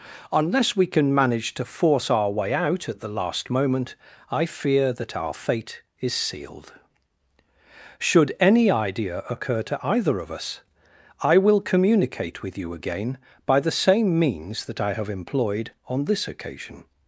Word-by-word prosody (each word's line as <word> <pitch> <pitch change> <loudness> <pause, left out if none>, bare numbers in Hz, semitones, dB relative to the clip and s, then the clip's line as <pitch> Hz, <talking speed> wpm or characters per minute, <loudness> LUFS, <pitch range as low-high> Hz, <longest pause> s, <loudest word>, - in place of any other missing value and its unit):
Unless 190 +13 +2
we 185 -2 +3
can 145 -4 +2
manage 120 -5 +2
to 125 - -4
force 145 0 +1
our 105 -3 +2
way 100 -1 -2
out 170 -1 -1
at 105 -3 -7
the 110 - -8
last 105 +1 -4
moment, 130 0 0 0.3
I 165 - 0
fear 135 -5 +1
that 120 - -9
our - - -4
fate 115 -2 -5 0.2
is - - -2
sealed. - - -4 1.3
Should 155 -5 +4
any 205 +3 +6
idea 100 - -2
occur 120 -1 -3
to - - -5
either - - +1
of - - -10
us, - - -6 0.6
I 165 - +5
will 205 +2 +6
communicate 185 - +1
with 95 -1 -9
you 85 -3 -7
again 105 - -5 0.3
by 135 +1 +5
the 165 +3 -1
same 190 -1 +4
means 110 - -1
that 115 - -9
I 105 -1 -1
have 105 0 -5
employed 105 +2 -3 0.2
on 130 +3 -2
this 210 +3 0
occasion. - - -12
130 Hz, 160 wpm, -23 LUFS, 110-170 Hz, 1.3 s, any